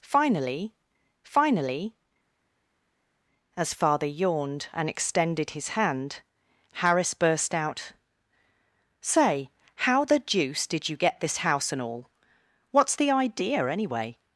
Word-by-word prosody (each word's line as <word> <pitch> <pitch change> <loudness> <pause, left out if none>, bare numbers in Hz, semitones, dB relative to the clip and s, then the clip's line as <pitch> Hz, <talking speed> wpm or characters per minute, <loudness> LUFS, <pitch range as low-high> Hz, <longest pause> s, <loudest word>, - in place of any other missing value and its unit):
Finally 210 - 0 0.5
finally, 215 - +1 1.6
as - - -2
Father 150 -2 +1
yawned 145 -3 -2
and 160 -1 -2
extended 165 -2 0
his 150 -2 -6
hand, 140 -11 -2 0.5
Harris 175 0 +3
burst 165 0 +2
out: 155 -2 -4 1.1
"Say, 210 - +3 0.3
how 260 +3 +3
the 295 0 +4
deuce 160 - 0
did 165 -1 -3
you 155 - -6
get 175 - +1
this 165 -4 -1
house 145 0 +1
and 135 - -4
all? 120 +1 -9 0.6
What's 285 0 +5
the 290 -2 +2
idea, 260 -1 0
anyway?" 115 - -4
165 Hz, 115 wpm, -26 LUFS, 145-220 Hz, 1.6 s, What's